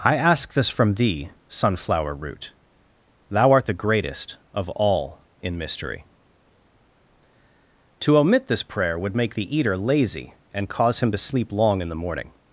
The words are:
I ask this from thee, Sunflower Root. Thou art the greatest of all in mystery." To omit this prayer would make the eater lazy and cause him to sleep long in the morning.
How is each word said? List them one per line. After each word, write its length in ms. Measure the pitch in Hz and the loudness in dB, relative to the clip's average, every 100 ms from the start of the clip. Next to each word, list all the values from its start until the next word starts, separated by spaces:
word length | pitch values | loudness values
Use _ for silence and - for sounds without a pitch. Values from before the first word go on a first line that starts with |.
I 120 | 123 | 2
ask 380 | 139 160 165 - | 2 2 2 2
this 160 | - 127 | 0 -2
from 260 | - 110 | 2 2
thee, 340 | 101 120 78 73 - _ | 2 0 0 -8 -16 _
Sunflower 680 | - 110 90 - 85 73 | 0 0 0 -2 -2 -2
Root. 380 | 71 73 - - _ _ _ _ _ _ _ _ | -6 -10 -12 -16 _ _ _ _ _ _ _ _
Thou 220 | 101 131 | 4 6
art 160 | 135 - | 6 4
the 60 | |
greatest 640 | 90 104 110 78 - - - _ | -2 0 0 0 -6 -8 -12 _
of 160 | 101 87 | -8 -6
all 520 | - 104 90 69 - _ _ | 0 2 2 -2 -12 _ _
in 180 | 92 85 | -8 -6
mystery." 460 | 78 - 67 50 - _ _ _ _ _ _ _ _ _ _ _ _ _ _ _ _ _ _ _ | -6 -6 -8 -10 -14 _ _ _ _ _ _ _ _ _ _ _ _ _ _ _ _ _ _ _
To 180 | - 147 | 4 4
omit 300 | 151 247 247 | 6 2 0
this 160 | 117 | -4
prayer 340 | - - 87 85 | -4 -4 -2 -2
would 180 | 101 | -4
make 200 | 107 117 | -2 -2
the 200 | 117 101 | -4 -4
eater 220 | 147 120 92 | -2 0 0
lazy 560 | 107 147 117 73 62 _ _ | 0 2 0 -2 -10 _ _
and 140 | 101 98 | -8 -6
cause 340 | - 120 120 | 0 0 2
him 100 | 120 | 0
to 80 | 101 | 0
sleep 340 | - 135 110 | -2 -2 -2
long 300 | 101 110 98 | 2 2 2
in 80 | 85 | -2
the 60 | |
morning. 360 | 82 87 76 - _ _ | -6 -6 -6 -10 _ _